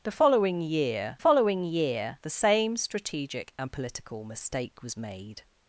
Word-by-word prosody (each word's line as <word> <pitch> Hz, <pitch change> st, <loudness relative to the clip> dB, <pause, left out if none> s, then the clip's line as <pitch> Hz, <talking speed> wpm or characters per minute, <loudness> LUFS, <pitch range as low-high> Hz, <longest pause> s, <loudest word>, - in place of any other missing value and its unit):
The 215 Hz, -, -4 dB
following 210 Hz, -, +4 dB
year 155 Hz, -7 st, -2 dB
following 230 Hz, -, +5 dB
year 160 Hz, -7 st, -2 dB
the 155 Hz, -, -10 dB
same 220 Hz, +6 st, +3 dB
strategic 155 Hz, -, -4 dB
and 130 Hz, 0 st, -7 dB
political 120 Hz, -4 st, -9 dB
mistake 120 Hz, +3 st, -7 dB
was 120 Hz, -3 st, -8 dB
made. 105 Hz, -1 st, -12 dB
155 Hz, 135 wpm, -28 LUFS, -, -, following